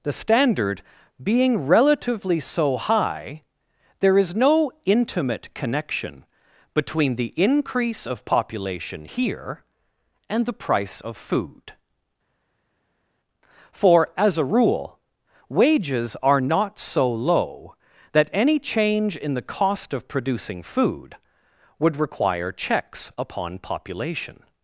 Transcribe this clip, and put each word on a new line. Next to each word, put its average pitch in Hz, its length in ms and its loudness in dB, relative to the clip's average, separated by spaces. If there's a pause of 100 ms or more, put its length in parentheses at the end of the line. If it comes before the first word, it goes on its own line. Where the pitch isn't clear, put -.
The 147 80 -2
standard 180 680 2 (400)
being 220 460 2
relatively 220 720 2
so 139 380 0
high, 117 680 -2 (560)
there 190 180 4
is 180 160 2
no 285 380 4 (120)
intimate 185 720 0
connection 117 720 -6 (480)
between 147 440 0
the 120 180 -4
increase 240 720 0
of 127 180 -6
population 92 800 -4
here 104 640 -6 (640)
and 226 180 -2
the 233 60 -4
price - 480 -2
of 113 180 -10
food; - 560 -6 (2000)
for, 170 460 6
as 180 220 2
a 135 100 0
rule, 143 500 0 (520)
wages 143 720 0
are 135 180 4
not 175 380 -2
so 127 340 0
low 113 600 -2 (380)
that 151 180 4
any 269 260 2
change 214 600 -2
in 147 160 -4
the 127 160 -4
cost - 440 -2
of 123 140 -6
producing 117 560 -4
food 90 540 -2 (600)
would 156 200 2
require 95 560 -2
checks - 640 -4
upon 92 420 -6
population. 95 880 -8 (180)